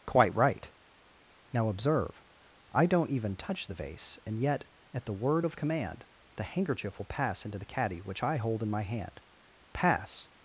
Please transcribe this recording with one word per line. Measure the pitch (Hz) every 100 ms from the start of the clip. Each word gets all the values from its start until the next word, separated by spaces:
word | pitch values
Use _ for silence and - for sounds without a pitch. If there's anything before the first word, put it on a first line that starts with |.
Quite | - 131 107
right. | 107 131 - - - - - - - - - -
Now | 120 110
observe, | 95 127 156 85 - - - - - -
I | -
don't | 170 180 160
even | 135 107
touch | 95 - 190 -
the |
vase, | 92 69 - - -
and | - 110
yet, | 139 143 - - -
at | 123
the | -
word | 98 127 160
of | 170 -
command, | 151 160 95 - - - - -
the |
handkerchief | 104 175 185 123 101 -
will |
pass | 101 - 127 -
into | 107 104
the |
caddy | 104 - 110 90
which | 95 95
I | 135 151
hold | 113 110
in | 110
my | 107
hand. | 98 113 95 - - - - - -
Pass | - 180 120 - - - -